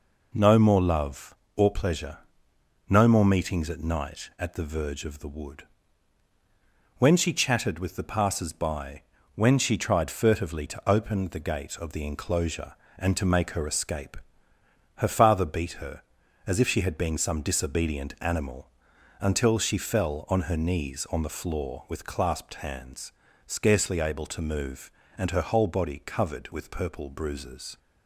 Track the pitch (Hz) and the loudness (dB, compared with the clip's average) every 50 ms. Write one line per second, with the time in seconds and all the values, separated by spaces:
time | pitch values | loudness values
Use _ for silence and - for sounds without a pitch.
0 | _ _ _ _ _ _ - 101 101 104 110 113 110 107 101 95 92 87 82 78 | _ _ _ _ _ _ 0 6 8 8 10 10 8 8 8 6 4 4 2 2
1 | 73 71 69 - - - - _ _ _ _ - 104 101 - - - 92 80 71 | 0 -4 -6 -12 -18 -20 -20 _ _ _ _ 2 2 4 4 0 -2 -2 -2 -2
2 | 78 71 - - _ _ _ _ _ _ _ _ _ _ _ _ _ _ 95 104 | -6 -12 -12 -16 _ _ _ _ _ _ _ _ _ _ _ _ _ _ 6 6
3 | 113 117 113 110 101 98 98 92 90 - 98 87 78 80 82 76 80 82 85 76 | 8 8 8 8 6 6 4 4 2 0 -2 -2 -2 -4 -6 -6 -4 -2 -2 -2
4 | 69 69 76 - - - _ - 87 85 _ - 82 73 78 78 76 73 73 - | -4 -6 -10 -16 -18 -18 _ -8 -8 -6 _ -6 -6 -4 -4 -4 -4 -4 -6 -8
5 | - 76 73 76 - 73 71 76 76 71 73 - - _ _ _ _ _ _ _ | -8 -10 -10 -10 -12 -12 -10 -10 -12 -12 -14 -18 -20 _ _ _ _ _ _ _
6 | _ _ _ _ _ _ _ _ _ _ _ _ _ _ _ _ _ _ _ _ | _ _ _ _ _ _ _ _ _ _ _ _ _ _ _ _ _ _ _ _
7 | 123 143 175 175 - 180 - - - - 123 113 - - 80 80 92 87 - - | 6 6 6 6 2 0 0 0 0 0 0 0 0 -2 -4 -4 -6 -6 -6 -8
8 | 85 - - 110 101 98 - - 92 80 - _ 82 80 78 73 69 67 67 - | -10 -4 -2 0 0 0 0 -2 -6 -8 -4 _ -4 -4 -2 -6 -8 -12 -14 -18
9 | _ _ _ _ _ _ _ - 104 120 135 131 - - 113 - - - 104 85 | _ _ _ _ _ _ _ 2 4 4 6 4 4 0 0 -2 2 2 2 2
10 | 80 - - - - 110 107 - - 80 82 78 76 - - - _ - 101 107 | 2 -2 -4 2 4 4 4 4 0 -6 -4 -6 -8 -8 -10 -4 _ 2 2 2
11 | 107 - 110 98 95 87 - 85 73 85 78 71 69 - - - 82 78 - 80 | 2 -2 -4 -2 -4 -4 -6 -6 -4 -4 -4 -4 -6 -10 -10 -10 -10 -8 -8 -8
12 | 76 73 73 - - - 90 85 85 82 - - - - - _ _ _ _ - | -6 -6 -8 -8 -4 -2 0 0 0 0 -4 -6 -12 -14 -16 _ _ _ _ -2
13 | - 95 92 - 98 92 90 87 82 - - 87 76 76 - - - - 85 73 | 0 0 0 2 2 2 4 2 2 0 -4 -4 -4 -2 -4 -4 -4 -4 -8 -8
14 | 67 - - - - _ _ _ _ _ _ _ _ _ _ _ _ _ _ - | -8 -12 -14 -16 -16 _ _ _ _ _ _ _ _ _ _ _ _ _ _ -2
15 | - 104 - - 117 110 107 92 92 76 - 85 85 82 - - - 69 71 - | -2 -2 6 6 6 6 6 4 0 -2 -2 -4 -6 -6 -8 -12 -12 -12 -12 -14
16 | _ _ _ _ _ _ _ _ _ - 92 98 123 - - 107 90 90 80 - | _ _ _ _ _ _ _ _ _ -2 2 2 2 2 2 0 0 0 -2 -2
17 | 87 80 78 78 - - 82 78 71 - - - - 73 73 85 82 78 76 69 | -2 -2 0 -2 -2 -2 -2 -2 -2 -2 -2 -2 -2 -2 0 0 0 0 -2 -6
18 | 69 69 - _ - 87 85 82 71 65 62 65 - _ _ _ _ _ _ _ | -6 -10 -12 _ -2 -2 -2 -2 -2 -6 -10 -14 -18 _ _ _ _ _ _ _
19 | _ _ _ _ 101 98 95 - - 113 113 107 - - 107 95 - - - 110 | _ _ _ _ 0 0 0 4 4 4 4 2 0 -2 -2 -4 -4 0 0 0
20 | 90 78 73 76 - - 95 92 80 78 85 78 80 87 92 85 73 67 67 67 | 0 0 -2 -6 -2 0 0 0 0 0 -2 0 0 0 0 -2 -2 -4 -8 -10
21 | - - - 80 78 78 - - - 90 80 76 69 65 65 76 - _ 80 - | -8 -4 -2 -2 -2 -4 -6 -6 -6 -4 -4 -4 -4 -6 -8 -12 -10 _ -10 -10
22 | - - - - 95 87 78 - - _ - - - 76 67 65 65 65 65 - | -10 -8 -2 -2 0 0 0 -4 -8 _ -16 -10 -8 -8 -8 -10 -12 -16 -16 -16
23 | - - _ _ _ _ _ _ _ - - - - 110 107 98 - - 95 82 | -16 -16 _ _ _ _ _ _ _ -12 -10 0 4 4 4 4 2 0 -2 -2
24 | 78 78 76 78 76 - - - 82 78 78 73 69 65 65 - - - _ _ | -2 -2 -4 -4 -8 -8 -6 -6 -4 -4 -4 -4 -4 -6 -10 -12 -16 -20 _ _
25 | _ _ _ - 95 85 - 90 78 - - 113 110 85 - 98 85 78 71 71 | _ _ _ -6 -4 0 0 0 0 2 2 2 2 2 0 -2 -2 -2 -6 -10
26 | _ - - - 107 80 69 62 - - - 78 - - - - 92 85 - - | _ -8 -2 -2 -2 -2 -4 -12 -12 -10 -10 -10 -10 -10 -6 -6 -6 -6 -6 -10
27 | 76 69 69 69 80 76 71 69 67 62 65 65 - - - _ _ _ _ _ | -12 -12 -8 -6 -6 -6 -6 -6 -10 -14 -16 -14 -14 -16 -16 _ _ _ _ _
28 | _ | _